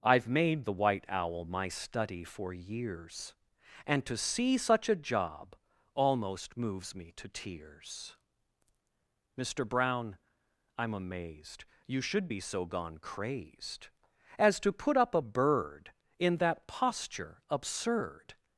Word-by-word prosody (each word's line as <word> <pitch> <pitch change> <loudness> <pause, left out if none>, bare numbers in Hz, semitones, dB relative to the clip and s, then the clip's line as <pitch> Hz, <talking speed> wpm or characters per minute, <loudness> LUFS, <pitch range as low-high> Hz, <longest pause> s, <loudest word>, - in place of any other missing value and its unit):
I've 125 -2 +7
made 155 +1 +3
the 105 - -1
white 100 0 +3
owl 85 -2 -2
my 90 +3 -2
study 95 -2 -4
for 90 +2 -8
years, 90 -2 -8 0.5
And 145 -2 +2
to 120 - -4
see 250 - +3
such 225 -2 +4
a 220 - +7
job 150 -6 -2 0.4
almost 120 -9 +1
moves 95 -6 -4
me 85 -3 -13
to - - -11
tears! 80 -7 -11 1.2
Mister 130 -2 -2
Brown, 125 -4 +1 0.6
I'm 115 -2 -2
amazed 90 -5 -9 0.2
You 130 +2 -1
should 190 +9 0
be 105 - -5
so 90 -1 -3
gone 85 -2 -6
crazed 100 - -7 0.5
As 210 -2 +7
to 200 - +3
put 295 +6 +1
up 245 -6 +6
a 165 - +5
bird 130 +4 +1 0.3
In 175 -1 +4
that 170 -2 +2
posture 255 -2 -2
absurd! 235 -1 -2
115 Hz, 130 wpm, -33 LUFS, 90-150 Hz, 1.2 s, I've